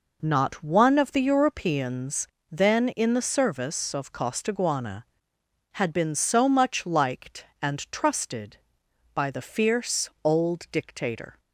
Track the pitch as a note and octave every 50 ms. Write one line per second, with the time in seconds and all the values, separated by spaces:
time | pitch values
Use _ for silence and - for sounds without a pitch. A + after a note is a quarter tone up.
0 | _ _ _ _ D#3 D#3 D3+ C3+ C3+ - - - - D3+ D#3 G3+ A#3 C4 C#4 D4
1 | C#4 - - C#4+ B3+ C4+ C#4 C#4 C#4+ D4+ _ - - F#3+ D3 C#3 C3 B2 B2+ B2+
2 | B2+ C3+ - - - _ _ _ _ _ E3 D#3 F#3+ G#3 A3 A#3 B3 B3+ - -
3 | A3+ A3+ A#3+ B3 A#3 - - C#4+ C4 G#3+ D3 - B2 C#3+ - - - - - C#3
4 | C#3 - - - C3+ A#2+ - - - - G3+ G3 F#3 E3 C#3+ C3 A#2+ G#2+ F#2+ G#2
5 | - _ _ _ _ _ _ _ _ _ _ _ _ _ _ - G3+ E3 D3+ F3+
6 | E3 D#3 D3+ - - - - A#3 B3+ C#4 C4+ C4 B3+ B3 - - - F3+ E3+ D#3
7 | C#3 B2+ C3 _ - - _ - - _ _ _ - C#3+ C#3+ C#3 - _ - -
8 | - D4+ C4+ - - _ - A2+ G#2 G#2 - _ _ _ _ _ _ _ _ _
9 | _ _ _ D#3 C#3+ C#3 C3+ C3 - - - - A3 A3 A3+ A#3+ A#3 - - -
10 | - - _ _ _ D#3 D#3 E3 E3+ E3+ F3 F3 - _ - D#3+ - - _ -
11 | D3 A#2+ A2+ - - - - _ _ _